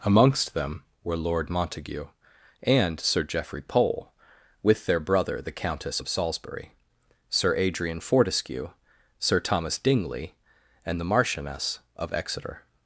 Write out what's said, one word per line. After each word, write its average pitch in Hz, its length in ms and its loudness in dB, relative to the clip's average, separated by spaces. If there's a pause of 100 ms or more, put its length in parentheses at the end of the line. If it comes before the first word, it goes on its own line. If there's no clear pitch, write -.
Amongst 113 520 6
them 76 280 -4 (200)
were 85 120 -2
Lord 82 340 -2
Montague 78 580 -4 (560)
and 98 360 2
Sir - 220 0
Geoffrey 78 400 -4
Pole, - 500 0 (520)
with 107 240 4
their 85 120 2
brother 85 420 0
the - 100 -10
Countess - 500 -6
of - 80 -8
Salisbury, - 640 -6 (580)
Sir - 280 2
Adrian 85 420 -2
Fortescue, 95 720 2 (480)
Sir - 220 2
Thomas 82 360 -2
Dingley, 80 580 -2 (500)
and 85 160 -4
the 85 40 -4
Marchioness 80 760 -2 (140)
of 80 180 -6
Exeter. - 480 -8 (240)